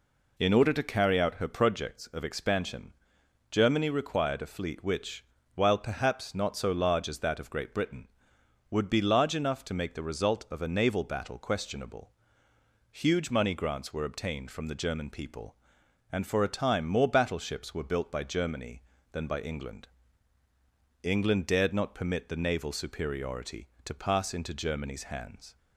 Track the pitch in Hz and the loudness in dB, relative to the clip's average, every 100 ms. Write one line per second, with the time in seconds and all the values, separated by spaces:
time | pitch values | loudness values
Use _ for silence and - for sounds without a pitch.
0 | _ _ _ _ 92 107 143 147 143 - | _ _ _ _ 4 6 6 2 -2 2
1 | 98 92 85 - 87 - 117 95 69 - | 4 6 2 0 -8 2 2 2 -8 -8
2 | - 82 76 - - 98 90 64 50 _ | -12 -8 -6 -4 0 0 -2 -10 -14 _
3 | _ _ _ _ _ 104 117 151 156 143 | _ _ _ _ _ 6 6 6 0 -2
4 | 135 92 76 69 73 - 90 - 95 90 | 0 0 0 0 -6 -4 -4 -2 -2 -2
5 | - - _ _ _ - 101 104 - 101 | -2 -14 _ _ _ 2 4 4 0 0
6 | 131 127 - 95 101 - 101 90 90 85 | 0 0 -8 -2 -2 0 0 2 4 2
7 | 80 76 82 76 76 76 67 104 - 65 | 0 -4 -2 -4 -6 -6 -4 -4 -4 -6
8 | - _ _ _ _ _ _ 104 98 110 | -16 _ _ _ _ _ _ 0 4 2
9 | 101 113 151 156 143 131 - 90 85 - | 6 4 4 0 -2 -2 -4 -2 -2 -4
10 | 80 78 101 110 - 80 82 92 120 104 | -6 2 2 2 -4 -6 -2 2 4 2
11 | 76 71 - 62 - 101 - 71 64 53 | -2 -6 -6 -12 -4 -4 -4 -10 -10 -14
12 | - _ _ _ _ _ _ _ _ - | -18 _ _ _ _ _ _ _ _ -2
13 | 147 175 156 120 104 87 80 69 67 78 | 2 2 2 2 2 0 -2 -4 -6 -4
14 | 73 - 95 73 65 - 78 73 85 80 | -4 -4 -6 -6 -8 -8 -8 -2 -2 -2
15 | 73 - 69 62 53 _ _ _ _ _ | -6 -10 -10 -10 -14 _ _ _ _ _
16 | _ 92 98 110 101 - 135 101 80 104 | _ -6 0 2 2 0 2 2 2 2
17 | 135 131 123 85 - 71 - 82 71 87 | 4 4 2 -4 -6 -8 -6 -8 -2 -2
18 | 82 76 69 90 85 73 60 58 _ _ | -2 -6 -2 -2 -2 -4 -10 -16 _ _
19 | _ 80 78 73 80 78 64 50 - _ | _ -8 -4 -4 -4 -8 -8 -12 -20 _
20 | _ _ _ _ _ _ _ _ _ _ | _ _ _ _ _ _ _ _ _ _
21 | 85 98 104 101 87 92 95 101 101 - | 0 2 4 2 4 4 4 2 -2 -4
22 | 90 87 - 82 85 85 76 - 78 - | -2 -2 -4 -2 0 0 -2 -6 -8 -4
23 | 76 69 65 64 60 57 - _ - - | -4 -4 -4 -6 -8 -14 -16 _ -12 -6
24 | - 98 95 90 82 76 80 76 71 67 | 0 0 0 -6 -6 -4 -2 -2 -4 -8
25 | - 67 58 - - _ _ | -10 -10 -10 -16 -20 _ _